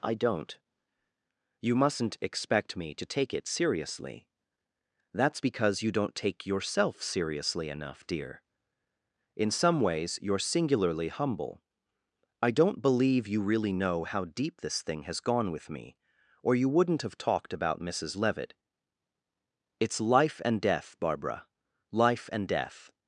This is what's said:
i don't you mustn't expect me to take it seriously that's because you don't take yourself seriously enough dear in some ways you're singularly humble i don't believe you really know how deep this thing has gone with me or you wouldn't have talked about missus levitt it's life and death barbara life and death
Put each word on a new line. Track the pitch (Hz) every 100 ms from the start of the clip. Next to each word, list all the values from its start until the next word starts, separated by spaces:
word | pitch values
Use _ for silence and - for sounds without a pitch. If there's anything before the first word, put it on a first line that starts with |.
i | -
don't | 113 120 87 64 - _ _ _ _ _ _ _ _ _ _
you | 117
mustn't | 120 143 - 117 -
expect | - - - 110 -
me | 92 80
to | 71
take | 90 139 139
it | 73 -
seriously | - 170 90 71 - - - _ _ _ _ _ _ _ _ _
that's | 92 143 -
because | 131 - 107 98
you | 110
don't | 104 101
take | - 104 - 95
yourself | 98 - - 196 -
seriously | - 95 80 73 - 87 78
enough | 73 71 65 -
dear | 82 67 - _ _ _ _ _ _ _ _ _
in | - 107
some | - 170 165
ways | 101 80 85 -
you're | 101 98 -
singularly | 170 160 127 87 80 82
humble | - 143 90 69 50 _ _ _ _ _ _ _ _
i | 120
don't | 131 180 -
believe | 135 123 131 131 101
you | 107
really | 101 110 107
know | 92 95 85
how | 82 104
deep | 87 73 156 _
this | 78 -
thing | - 78
has | 76 80 -
gone | 120 101
with | 78 -
me | 73 58 _ _ _ _ _
or | -
you | 123 131
wouldn't | 151 175 160
have | 107 -
talked | - 92 -
about | 82 82 -
missus | 87 - 78 92
levitt | 107 76 64 - _ _ _ _ _ _ _ _ _ _ _ _
it's | 113 -
life | 110 127 151 -
and | 120 110
death | 101 80 - -
barbara | 82 76 71 57 - _ _ _ _
life | 107 120 120 -
and | 110 95
death | 80 64 - - _